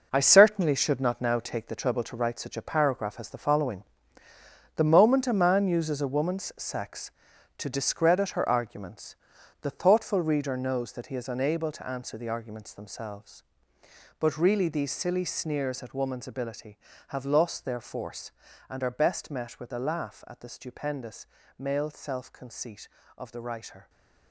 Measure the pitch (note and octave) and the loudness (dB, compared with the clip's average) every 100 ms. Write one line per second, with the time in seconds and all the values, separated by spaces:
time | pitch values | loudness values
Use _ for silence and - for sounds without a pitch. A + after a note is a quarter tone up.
0 | _ C#3 - G3 G3+ - E3+ C3+ - B2+ | _ 0 8 10 10 6 0 2 0 2
1 | C3 A#2 A#2+ A#2+ - A#2+ - A2+ C3 A#2+ | 0 0 0 -2 -2 -6 -6 -4 -2 -2
2 | A2+ A#2 A#2+ - - A2 - D#3 D3 B2+ | -4 -2 -4 -4 -10 -10 -4 2 2 0
3 | G#2 - A2+ - - D3+ C#3 F#2+ - _ | -6 -6 -12 -4 2 2 2 -4 -12 _
4 | _ - - - - - _ - D#3 D#3+ | _ -20 -20 -20 -20 -20 _ 0 6 8
5 | A3+ C4 B3+ G#3 F3+ G3 G3 E3+ D#3 C#3+ | 8 6 2 2 4 4 2 2 0 -2
6 | C#3 C#3+ E3 F#3+ - - - B2 G2+ - | 0 0 0 -4 -8 -12 -8 -6 -6 -10
7 | - _ _ - _ - C#3 C3 - - | -16 _ _ -20 _ -8 -4 -2 -4 2
8 | E3 F3+ G3 - - A#2+ A#2 A2 G2 A2 | 4 4 2 -2 2 0 0 -8 -10 -12
9 | - - _ - - _ C#3+ - F3+ A3 | -20 -20 _ -20 -20 _ -8 2 6 6
10 | - F#3+ D#3 D3+ C#3 B2+ C3 B2+ A#2+ - | 4 -2 2 0 0 -4 -2 -2 -4 -10
11 | - C3 A#2+ B2+ C#3 E3 D#3+ - - B2+ | -6 -6 -4 -2 0 0 -4 -6 -8 -8
12 | B2+ A2+ A#2 A#2 A2+ G#2+ G#2+ - G#2 - | -8 -8 -4 -6 -6 -12 -12 -16 -14 -10
13 | A2 G2+ - - _ _ _ _ - - | -8 -10 -14 -20 _ _ _ _ -20 -20
14 | - _ D#3 C#3+ F3 G#3 E3+ D3 C#3 - | -20 _ -2 4 2 4 0 0 -2 -2
15 | F3+ F3+ F3+ - D#3+ D3 C3+ B2+ B2 C3 | -2 -2 -4 -6 -4 -2 -2 -4 -8 -4
16 | C3+ B2+ B2 A#2 A#2 G#2+ G#2+ G#2 - - | -4 -4 -8 -6 -6 -8 -16 -20 -20 -20
17 | _ C#3 C3+ D3 E3+ - - B2 - B2 | _ -6 2 4 4 -2 -4 -4 -4 -8
18 | F2 - - _ - - - C3 B2+ B2 | -6 -10 -16 _ -20 -20 -12 -4 -4 2
19 | D#3 F#3 - C3+ A#2+ - B2 B2 C3+ E3 | 2 2 -6 -6 -6 -10 -8 -4 -2 -2
20 | A2 - - A#2 A#2+ - B2+ - D3 D3 | -6 -10 -18 -14 -14 -12 -14 -6 -6 -4
21 | A#2 - - _ _ - C#3 C#3+ D3+ - | -8 -12 -20 _ _ -8 -4 -2 -2 -6
22 | - B2+ - - B2 - B2 G#2 - _ | -6 -6 -6 -16 -16 -12 -12 -12 -18 _
23 | _ - B2 A#2+ A#2+ A2+ - F#2+ - _ | _ -14 -10 -8 -8 -8 -10 -20 -20 _
24 | _ _ _ | _ _ _